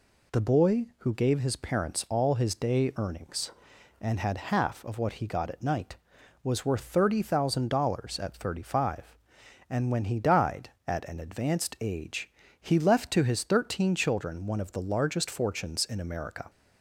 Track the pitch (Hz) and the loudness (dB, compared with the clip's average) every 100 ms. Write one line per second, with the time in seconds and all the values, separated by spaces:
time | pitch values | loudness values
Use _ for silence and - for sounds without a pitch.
0 | _ _ _ 123 107 135 175 226 233 _ | _ _ _ 0 4 6 6 4 -2 _
1 | 127 110 123 143 127 - - 120 80 - | -4 2 2 4 0 -4 -2 -2 -2 -4
2 | - 113 131 123 117 - 120 127 131 120 | -2 0 2 2 0 0 0 2 0 0
3 | 101 80 - - - - - - - _ | -4 -4 -8 -8 -8 -12 -20 -20 -20 _
4 | 110 110 104 95 - 196 92 - - 110 | -4 0 0 -2 -2 0 0 -4 -10 -4
5 | 113 - 107 87 85 - 127 143 98 - | -4 -4 -4 -4 -4 -4 -2 -2 -6 -16
6 | _ - - _ 135 123 139 131 - 175 | _ -20 -20 _ -2 -2 0 0 0 2
7 | 202 220 196 151 139 131 120 131 139 92 | 4 2 0 0 0 0 0 2 2 -2
8 | - - 87 - 98 85 90 135 127 78 | -6 -8 -8 -6 -6 -6 -2 0 0 -4
9 | - _ _ _ - - _ 123 123 120 | -14 _ _ _ -20 -20 _ -2 0 0
10 | 101 117 127 180 92 98 - _ - 85 | 0 0 4 4 4 -2 -14 _ -4 -4
11 | - 82 82 95 131 170 - - 110 85 | -4 -10 -8 -4 -2 -2 -4 -4 -4 -4
12 | 78 - - _ - _ - 165 160 240 | -6 -10 -10 _ -20 _ 2 4 6 4
13 | - 185 123 117 - 214 - - 190 180 | 4 2 2 0 2 0 0 0 0 2
14 | - 110 87 85 98 107 92 98 95 104 | 0 0 -2 -6 -4 -2 -2 -4 -2 0
15 | 151 170 - - 117 - 87 82 - 107 | 0 -2 -4 -2 -2 -2 -6 -4 -2 -4
16 | 87 85 76 - - _ _ _ | -4 -4 -6 -10 -14 _ _ _